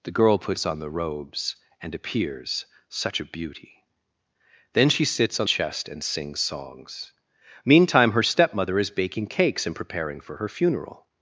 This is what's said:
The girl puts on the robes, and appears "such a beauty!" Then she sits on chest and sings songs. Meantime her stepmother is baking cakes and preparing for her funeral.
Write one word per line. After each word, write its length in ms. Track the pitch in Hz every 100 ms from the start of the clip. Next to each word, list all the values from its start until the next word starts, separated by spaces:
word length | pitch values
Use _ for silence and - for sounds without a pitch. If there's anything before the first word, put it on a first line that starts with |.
The 80 | -
girl 280 | 90 113 101
puts 260 | - 95
on 140 | 90 78
the 100 | 76
robes, 680 | 80 82 76 71 - - - _ _
and 140 | 85
appears 720 | 78 - 120 80 65 62 - - _ _
"such 300 | - - -
a 60 |
beauty!" 580 | 76 82 80 69 - _ _ _ _ _ _ _ _ _ _
Then 160 | 120 143
she 160 | -
sits 340 | 151 - 113 -
on 100 | 104
chest 400 | - 78 - -
and 160 | 76
sings 360 | - - 73 73
songs. 760 | - 76 67 64 64 - - _ _ _ _ -
Meantime 480 | - 156 175 139 117
her 100 | 110
stepmother 560 | 107 - - 104 92 95
is 120 | 98
baking 380 | - 92 - 107
cakes 380 | - 175 - -
and 80 |
preparing 460 | 82 87 90 78 71
for 160 | - 76
her 100 | 104
funeral. 560 | - 175 113 - - _ _